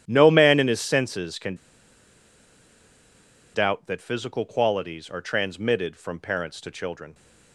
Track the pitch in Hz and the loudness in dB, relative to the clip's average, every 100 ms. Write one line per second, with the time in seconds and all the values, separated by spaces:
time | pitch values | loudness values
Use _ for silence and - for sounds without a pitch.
0 | - 131 156 160 151 143 131 113 - 143 | 0 6 8 8 6 6 2 -2 0 -2
1 | 127 98 85 - 98 92 _ _ _ _ | -2 -6 -8 -8 -10 -10 _ _ _ _
2 | _ _ _ _ _ _ _ _ _ _ | _ _ _ _ _ _ _ _ _ _
3 | _ _ _ _ _ - 101 101 - 90 | _ _ _ _ _ -2 0 -2 -6 -10
4 | - 123 117 - 104 - 113 98 87 80 | -6 -8 -6 -8 -6 -2 0 0 -6 -12
5 | - 90 - 110 98 87 113 113 85 - | -12 -12 -6 -4 -4 -4 -2 -2 -4 -8
6 | - 85 - 92 82 - 87 - 92 85 | -12 -12 -6 -6 -6 -12 -16 -10 -10 -10
7 | 78 78 _ _ _ | -18 -20 _ _ _